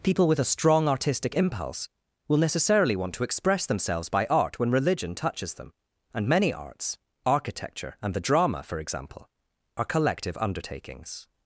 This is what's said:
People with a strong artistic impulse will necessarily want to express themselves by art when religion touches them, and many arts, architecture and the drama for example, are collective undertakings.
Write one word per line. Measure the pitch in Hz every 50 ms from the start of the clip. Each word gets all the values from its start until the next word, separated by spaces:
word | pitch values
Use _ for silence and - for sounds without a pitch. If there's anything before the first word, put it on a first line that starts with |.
| -
People | 190 180 - 185
with | 160 156 139
a | 127
strong | - - - - 160 156 160 156
artistic | 151 135 131 - 151 131 - - 123 -
impulse | 160 185 185 120 98 78 64 67 - - - _ _ _ _ _ _ _ -
will | 151
necessarily | 147 160 156 - 165 - - 208 214 185 135 104
want | 92 92 92 87
to | - 123
express | - - - - 190 190 - -
themselves | - 110 98 - - 87 85 82
by | - - 98 104
art | - 151 156 98 80 -
when | - 123 120
religion | 123 131 135 170 190 - - 85 87
touches | - - - - - 98 85 -
them, | - 69 73 _ _ _ _ _ _ _ _
and | - 113 104 113
many | 156 190 208 156
arts, | 80 78 71 67 55 _ - - - _ _ _ _ _ _
architecture | 127 139 147 - - - - - - _ - - 67 - _
and | - 104
the | 87 98
drama | 87 - 139 160 180 156 92 69
for | 67 - 87 80
example, | 78 - - 67 67 - - - - _ _ _ _ _ _ _ _ _ _
are | - 117
collective | - - 160 156 127 87 - - 92 85
undertakings. | - 110 101 92 87 - - 76 67 - - 65 - - - - - - _ _ _ _